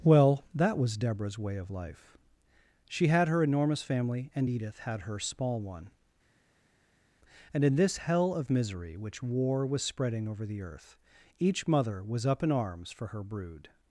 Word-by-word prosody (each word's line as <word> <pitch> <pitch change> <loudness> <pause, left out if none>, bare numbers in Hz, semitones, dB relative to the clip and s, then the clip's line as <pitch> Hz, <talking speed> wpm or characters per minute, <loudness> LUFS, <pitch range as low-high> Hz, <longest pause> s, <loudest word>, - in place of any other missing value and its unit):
Well, 140 -3 +9
that 175 +3 +3
was 120 -5 +1
Deborah's 105 -3 -3
way 100 -2 -5
of 95 0 -9
life. 90 -4 -11 0.7
She 175 - +2
had 170 +2 +6
her 165 +1 +3
enormous 145 0 +3
family 125 0 -2
and 135 -4 0
Edith 110 -3 -5
had 110 -3 -5
her 105 +1 -8
small 125 +3 -2
one, 95 -3 -11 1.6
and 145 - +1
in 140 -1 +6
this 190 +4 +4
hell 175 +3 +2
of 155 -6 -4
misery 95 -10 -1
which 105 -2 -10
war 130 +2 0
was 140 0 -1
spreading 115 -5 -2
over 110 0 -7
the 105 -1 -7
earth 80 -4 -15 0.4
each 185 +1 +1
mother 115 - +2
was 115 +3 -4
up 135 +4 +1
in 160 - +3
arms 90 -10 -2
for 115 - -9
her 105 +1 -9
brood. 95 -7 -11
120 Hz, 175 wpm, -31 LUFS, 105-145 Hz, 1.6 s, Well